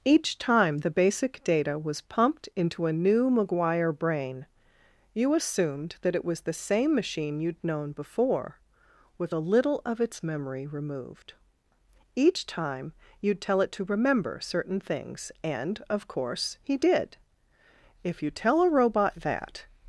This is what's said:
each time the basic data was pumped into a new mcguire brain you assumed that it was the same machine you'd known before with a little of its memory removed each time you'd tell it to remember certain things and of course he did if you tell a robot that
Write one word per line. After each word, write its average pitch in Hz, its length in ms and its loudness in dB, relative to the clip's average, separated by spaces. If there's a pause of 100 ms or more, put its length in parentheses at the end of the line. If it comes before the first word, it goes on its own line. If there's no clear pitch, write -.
each 311 360 4
time 190 400 4
the 160 120 -2
basic 196 520 2
data 151 340 2
was 156 240 -6
pumped - 540 0
into 170 320 0
a 160 60 0
new 208 360 2
mcguire 170 680 0
brain 139 500 -4 (680)
you 262 220 2
assumed 160 680 -2
that 175 140 0
it 175 100 -2
was 170 160 -2
the 165 120 -4
same 247 420 0
machine 151 440 -4
you'd 170 240 -4
known 151 280 -4
before 170 680 -2 (600)
with 170 160 -4
a 165 60 -2
little 240 460 2
of 233 140 -4
its 233 240 -4
memory 139 420 -6
removed 147 680 -10 (840)
each 302 300 4
time 143 480 -6 (260)
you'd 202 220 0
tell 196 180 2
it 196 140 2
to 202 100 -6
remember 214 560 0
certain - 400 -4
things - 520 -6 (120)
and 156 460 -4
of 208 180 -2
course - 560 -4
he 277 140 0
did 320 400 2 (840)
if 175 220 -4
you 147 80 -2
tell 285 300 2
a 359 80 6
robot 240 480 4
that - 480 -6 (240)